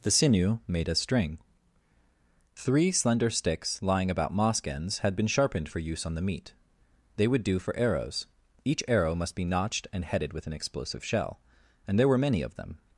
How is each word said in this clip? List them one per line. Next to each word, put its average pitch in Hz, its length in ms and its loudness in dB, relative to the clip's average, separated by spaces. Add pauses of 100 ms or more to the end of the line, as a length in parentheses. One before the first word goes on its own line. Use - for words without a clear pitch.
The 104 80 2
sinew 107 460 4 (100)
made 85 220 0
a 82 60 0
string. 85 420 0 (1160)
Three 156 360 2
slender 117 380 2
sticks - 540 -2
lying 95 260 2
about 87 240 0
mosque 107 340 0
ends 78 320 -6
had 98 160 0
been 107 120 0
sharpened 107 420 0
for - 120 -8
use 80 260 -6
on 82 100 -4
the 82 60 -4
meat: 92 320 -4 (640)
they 107 100 4
would 123 160 2
do 95 160 0
for - 160 -4
arrows. 73 520 -2 (360)
Each - 240 -2
arrow 90 300 2
must 85 180 -4
be 92 80 -4
notched 90 500 -2
and 90 120 -4
headed 78 280 -2
with 76 140 -8
an 78 60 -6
explosive - 500 -8
shell, - 380 -4 (440)
and 98 140 2
there 131 80 6
were 131 180 4
many 110 180 2
of - 120 -6
them. 82 240 -12 (180)